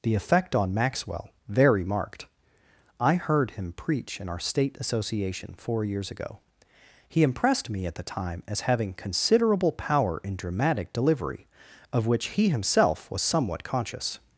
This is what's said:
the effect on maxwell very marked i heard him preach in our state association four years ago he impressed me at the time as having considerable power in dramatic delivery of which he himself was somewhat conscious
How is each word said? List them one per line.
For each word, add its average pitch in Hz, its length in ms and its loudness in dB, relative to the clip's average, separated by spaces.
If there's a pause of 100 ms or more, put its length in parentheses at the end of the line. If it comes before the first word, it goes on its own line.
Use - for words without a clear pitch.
the 110 120 2
effect 180 400 2
on 98 180 2
maxwell 113 560 -4 (180)
very 113 360 6
marked 95 420 -6 (760)
i 135 160 4
heard 151 360 0
him 87 220 -6
preach - 460 -4
in 95 100 -8
our 87 100 -6
state - 400 -2
association 104 800 -4
four 113 260 -4
years 101 280 -4
ago - 280 -10 (680)
he 160 160 4
impressed 156 460 2
me 95 180 -2
at 82 80 -4
the - 80 -8
time 87 440 -6
as 107 140 -4
having 113 320 0
considerable 196 760 2
power 117 520 0
in 98 120 -4
dramatic 95 580 -2
delivery 120 540 0 (440)
of 113 160 2
which 117 200 2
he 208 220 2
himself 123 600 2
was - 120 -4
somewhat 107 420 0
conscious - 560 -4 (180)